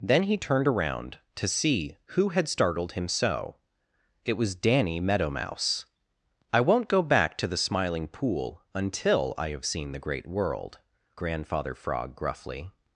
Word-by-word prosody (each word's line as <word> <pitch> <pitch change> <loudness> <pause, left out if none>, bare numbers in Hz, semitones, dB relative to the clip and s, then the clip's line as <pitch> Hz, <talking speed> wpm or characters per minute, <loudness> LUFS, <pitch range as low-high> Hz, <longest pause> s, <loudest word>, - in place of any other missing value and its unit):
Then 175 - +5
he 210 +2 +2
turned 135 -6 +1
around 65 - 0 0.2
to - - -3
see 75 0 +2
who 190 +3 +2
had 185 -4 +1
startled 85 -4 +1
him 90 -1 -4
so. 85 - 0 0.7
It - - +2
was 110 -6 -1
Danny 90 -4 +3
Meadow 95 -2 +2
Mouse. 70 - -1 0.7
"I 115 - +6
won't 215 - +5
go 190 -1 +6
back 145 -5 +4
to - - -1
the - - -4
Smiling 85 -4 0
Pool - - -3
until 95 0 +1
I 80 0 -3
have 75 -4 -8
seen 70 -1 -2
the - - -8
Great - - -5
World," - - -4 0.4
Grandfather 80 -3 -4
Frog 60 +1 -5
gruffly. 90 - -6
95 Hz, 155 wpm, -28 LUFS, -, 0.7 s, I